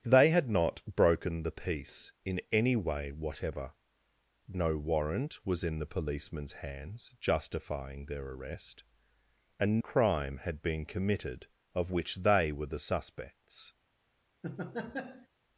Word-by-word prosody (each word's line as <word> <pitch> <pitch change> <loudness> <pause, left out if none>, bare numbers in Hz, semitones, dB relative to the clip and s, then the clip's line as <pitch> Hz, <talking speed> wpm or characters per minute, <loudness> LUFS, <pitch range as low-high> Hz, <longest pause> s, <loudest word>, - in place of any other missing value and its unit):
They 130 +5 +10
had 160 -6 +5
not 85 -6 +3
broken 85 0 +5
the 80 - -1
peace 80 -3 -5
in 95 -1 -1
any 120 +4 +5
way 75 -9 -1
whatever, 75 0 -5 0.7
no 85 -5 +1
warrant 80 - -1
was 90 -3 +1
in 80 -2 -1
the 75 - -3
policemen's 75 -3 -4
hands 75 - -8
justifying 70 +1 -2
their 70 -2 -6
arrest, 65 0 -8 0.8
and 105 +2 +4
crime 75 - +3
had 75 0 -5
been 80 -3 -1
committed 95 -9 -2 0.3
of 90 0 -1
which 85 +1 0
they 95 -4 +6
were 75 +1 -4
the 70 - -6
suspects. - - -4
80 Hz, 120 wpm, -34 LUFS, 75-95 Hz, 0.8 s, They